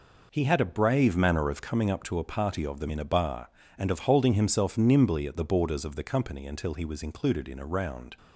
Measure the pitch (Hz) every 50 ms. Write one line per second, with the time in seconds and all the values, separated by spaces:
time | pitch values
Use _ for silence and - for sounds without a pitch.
0 | _ _ - - - _ - 147 143 131 175 165 120 90 - - 107 113 123 143
1 | 139 117 85 87 90 90 82 80 76 71 71 - - - - 117 110 101 95 -
2 | - - 92 85 80 - - 113 104 101 - - 76 71 71 71 76 78 78 76
3 | 73 71 87 87 85 76 64 60 60 - _ _ - - _ - 101 95 90 -
4 | - - 135 143 131 127 107 101 107 101 - 113 101 92 - 113 110 120 131 143
5 | 131 92 82 76 71 71 - - 80 - 95 90 85 78 78 69 69 78 69 76
6 | 73 - - 131 120 - 71 67 69 71 73 78 - 87 78 - 85 78 78 73
7 | - 78 - - - 139 110 78 67 67 65 67 67 76 87 95 95 78 65 62
8 | 62 58 - _ - - _